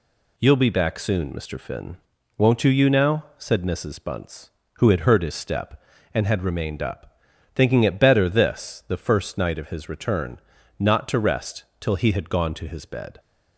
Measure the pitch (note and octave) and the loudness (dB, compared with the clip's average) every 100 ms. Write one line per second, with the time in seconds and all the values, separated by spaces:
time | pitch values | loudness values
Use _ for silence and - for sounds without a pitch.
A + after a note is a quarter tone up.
0 | _ _ _ _ B2+ C3+ B2+ F#2 E2 - | _ _ _ _ 2 4 2 2 -2 -4
1 | - F#2 C#2 - - C#2 - B1 G1+ F2 | -2 -2 -2 -8 -12 -14 -10 -10 -10 -16
2 | _ _ _ - G#2+ A#2 C#3 C3+ C#3 C3+ | _ _ _ 2 2 4 2 4 4 4
3 | C#3+ D#3 - _ - G#2+ F2+ E2+ D2+ - | 2 -2 -8 _ -2 -2 0 -4 -6 -10
4 | - A#1 - - - _ _ _ A#2+ F2+ | -10 -10 -12 -20 -20 _ _ _ 4 4
5 | E2+ G#2+ D#2+ - - D2 - - _ _ | 4 2 2 -8 -8 -8 -8 -18 _ _
6 | _ A#2 G2+ G#2 F#2 E2+ D#2 D2+ C#2 - | _ -2 0 -2 -2 -4 -6 -6 -8 -8
7 | - _ _ _ _ - B2+ B2 G#2+ F2+ | -18 _ _ _ _ 0 2 4 2 4
8 | C3+ A#2 F#2 G#2+ E2 - - - _ F2+ | 4 6 4 2 2 -2 -16 -18 _ -6
9 | - G#2 - - F2 D#2 D2+ E2 - D#2 | 0 0 0 -4 -2 -4 -8 -10 -10 -8
10 | - F#2+ B1+ B1 _ _ _ _ G2+ A2 | -4 -4 -4 -12 _ _ _ _ 2 2
11 | - B2+ G#2 B1+ - - _ _ - F#2+ | 0 -2 0 -2 -8 -16 _ _ -4 0
12 | - F#2+ D#2+ F2+ E2 D#2+ D#2 D2 - A#1 | 0 0 -2 -4 -2 -6 -10 -12 -12 -12
13 | G1+ - _ _ _ | -12 -18 _ _ _